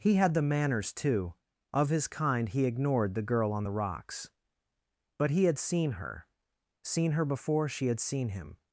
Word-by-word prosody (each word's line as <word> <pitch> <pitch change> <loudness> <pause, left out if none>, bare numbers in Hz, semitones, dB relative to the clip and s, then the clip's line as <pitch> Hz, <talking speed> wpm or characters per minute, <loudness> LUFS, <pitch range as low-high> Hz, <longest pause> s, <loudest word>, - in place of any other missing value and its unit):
He 210 0 +5
had 190 -3 +5
the 165 - +3
manners, 145 -8 +1
too, 100 - -1 0.4
of 145 +1 +2
his 155 -2 +2
kind 130 -7 0
he 135 +5 +1
ignored 125 -5 +1
the 110 - -2
girl 110 -1 +1
on 105 0 -3
the 100 - -4
rocks. 100 -2 -5 0.9
But 145 0 +1
he 185 +6 +3
had 170 -7 +4
seen 165 -4 +1
her; 95 -1 -10 0.6
seen 165 -1 +1
her 160 +2 +1
before 155 +2 0
she 130 -1 -3
had 120 -2 0
seen 130 -1 -1
him. 90 -7 -10
135 Hz, 185 wpm, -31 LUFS, 105-155 Hz, 0.9 s, He